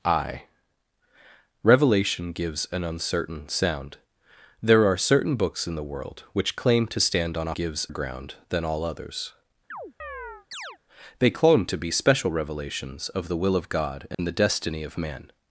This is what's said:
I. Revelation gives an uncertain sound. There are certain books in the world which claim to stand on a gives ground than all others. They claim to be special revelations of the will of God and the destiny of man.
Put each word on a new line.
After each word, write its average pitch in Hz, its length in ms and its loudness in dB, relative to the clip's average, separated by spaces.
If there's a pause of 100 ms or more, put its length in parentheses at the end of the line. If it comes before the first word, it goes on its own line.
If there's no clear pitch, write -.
I. 71 420 0 (1160)
Revelation 104 680 4
gives 82 400 -4
an 90 120 -2
uncertain 82 680 -4
sound. 73 480 -2 (640)
There 110 240 8
are 95 100 4
certain 139 380 2
books 98 320 -2
in 82 80 -4
the 78 80 -4
world 71 400 -10 (100)
which - 220 -2
claim 117 320 2
to - 120 -6
stand 85 380 0
on 80 100 -2
a 80 80 -2
gives 80 380 -4
ground 71 460 -8 (160)
than 85 140 0
all 78 200 0
others. - 480 -8 (1900)
They 123 100 6
claim 151 360 4
to 87 120 -4
be 82 140 -6
special - 400 2
revelations 73 800 -6
of 87 180 -4
the 87 100 0
will 95 180 4
of 90 140 -2
God 71 400 -2
and - 160 -2
the 82 120 -2
destiny 85 460 0
of 73 140 -8
man. 76 340 -6 (200)